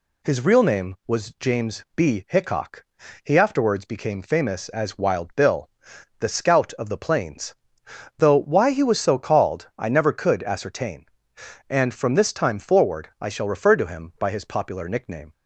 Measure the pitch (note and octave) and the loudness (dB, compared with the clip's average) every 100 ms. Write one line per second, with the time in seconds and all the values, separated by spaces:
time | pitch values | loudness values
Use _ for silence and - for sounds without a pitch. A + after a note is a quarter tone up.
0 | _ _ - C3 C#3 A#3+ G3 G2+ F#2 F#2 | _ _ -4 -2 4 4 4 0 -4 -10
1 | - A2+ G2 - C3 A#2+ A2+ G#2 - - | -4 -4 -4 -6 -2 -2 -4 -8 -10 0
2 | E3 G#2 - F#3 F#3 E2 - - _ _ | 0 0 -2 -2 0 -6 -6 -18 _ _
3 | - - - D3+ G#3+ - A2 G2 - G#2+ | -20 -16 0 2 4 2 0 -2 -6 -8
4 | A2+ G2 - D#3+ B2 F#2 - A2 G#2 - | -8 -8 -2 -2 -2 -6 -8 -6 -6 -2
5 | F#2+ F2+ E2+ - C#3 E2 - _ - - | -2 -2 -4 2 2 2 -8 _ -20 -20
6 | _ _ A2+ - - E3+ A#2+ - G#2+ G2+ | _ _ -6 -2 2 2 2 -8 -8 -6
7 | - D#3 E2+ - - _ _ _ - - | -2 -4 -4 -12 -16 _ _ _ -20 -20
8 | - - D3+ C#3+ - E3 B3+ C4+ C4+ G#3+ | -20 2 4 4 4 2 2 2 0 2
9 | - C3 - D#3 F2+ E2 - - A2 C#3 | 2 0 4 4 4 -2 -14 -8 0 2
10 | D3+ - F#3 G#2 G2+ G2+ G2 - A#2 C#2+ | 2 0 -2 0 -2 -6 -8 -8 -10 -10
11 | _ _ _ - - - _ C3+ B2+ - | _ _ _ -20 -20 -20 _ 0 0 0
12 | B2+ C#3+ G#3+ - C#3+ G#2 - F#3+ A#2+ D#2 | 0 2 0 0 -2 -2 2 2 4 -2
13 | - _ G#2+ - G#2 G2 G3+ G#3 F#2 E2 | -12 _ -8 -4 -4 2 4 4 0 -6
14 | E2 _ G2+ G2+ - G#2+ G2 F#2 F2 A#2 | -14 _ -4 -4 -6 -6 -6 -8 -6 -6
15 | - E2 D#2+ _ | -8 -14 -14 _